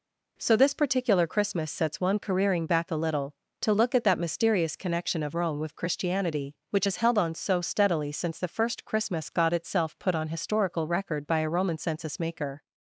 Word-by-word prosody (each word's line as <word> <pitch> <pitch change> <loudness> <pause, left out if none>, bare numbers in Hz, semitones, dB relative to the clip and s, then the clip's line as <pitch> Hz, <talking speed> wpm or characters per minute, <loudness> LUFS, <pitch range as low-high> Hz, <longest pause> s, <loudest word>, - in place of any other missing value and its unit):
So 225 - +4
this 270 +5 +5
particular 250 - +3
Christmas 170 -3 -1
sets 160 0 -2
one 190 +3 +2
careering 190 -4 +1
back 165 0 +1
a 160 - -1
little, 150 -3 -2 0.2
to 215 - +2
look 230 +5 +3
at 250 - +4
that 190 -5 +4
mysterious 170 0 +1
connection 170 -2 -2
of 150 +2 -4
Rome 165 -3 -1
with 155 -1 -5
Christianity, 170 -5 -2
which 200 0 +2
has 200 -2 +1
held 235 0 +3
on 165 -5 +2
so 180 +2 0
steadily 170 -7 +1
since 165 +2 -4
the 180 - -1
first 225 +6 -2
Christmas 190 -8 -2
got 170 0 +2
itself 165 -1 -1
put 185 -3 0
on 155 0 -2
historical 170 -1 -1
record 170 -4 -2
by 160 +1 +1
a 155 0 0
Roman 175 -1 0
census 155 -1 -4
maker. 155 -4 -4
170 Hz, 190 wpm, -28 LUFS, 160-200 Hz, 0.2 s, this